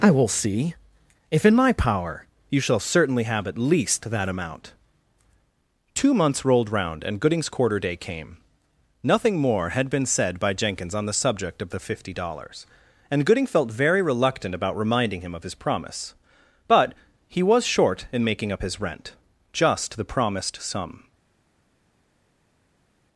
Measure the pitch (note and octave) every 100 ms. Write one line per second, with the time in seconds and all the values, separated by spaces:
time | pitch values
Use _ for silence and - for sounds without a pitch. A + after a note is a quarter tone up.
0 | A3 C#3 A#2 - G#2+ G2+ D#3+ - _ _
1 | _ _ _ D#3 G#3+ A3+ C4 - B2 G2+
2 | F2 - - _ _ C#3 - A2+ - F3
3 | C#3+ B2+ A2+ A2 F#2+ A2 B2+ E3+ G#2 -
4 | A2 A2 F#2+ F#2 E2+ D#2 - _ _ _
5 | _ _ _ _ _ _ _ _ _ -
6 | C#4 B3 D3+ C3+ C3+ B2 A2 G#2+ F2 D#2+
7 | - G2+ D3+ E3 - - A#2+ G#2 F#2 F2
8 | - E2 D2+ E2+ _ _ _ _ _ _
9 | B2+ G#3+ A3+ F3+ C3+ G#2 E2+ B2+ C3+ C#3
10 | C3 - G2 F2+ G#2 F#2+ G#2+ F#2+ F2 G#2
11 | G#2 - C3+ G#2 F2+ - F#2+ F#2+ - G2+
12 | - F#2 F2 D2+ - - - _ _ _
13 | _ C#3+ C#3 A#3 C4+ E3+ B2 A2 D3 F#3+
14 | E3+ A#2+ C3 - G2+ F2+ G2 F2+ G#2+ A#2+
15 | A#2 F#2 F2 E2+ F#2 - D3+ G#2+ - -
16 | - _ _ _ _ _ - A3+ C3 -
17 | _ _ _ F3 F3+ A#3+ A#3 - C#3 F#2+
18 | - B2 A2+ G#2 G#2 F#2+ F#2+ - F#2+ D2+
19 | - - _ _ _ - D#3+ A2 - -
20 | G2+ - A2 F#2+ - - - G2+ E2+ -
21 | _ _ _ _ _ _ _ _ _ _
22 | _ _ _ _ _ _ _ _ _ _
23 | _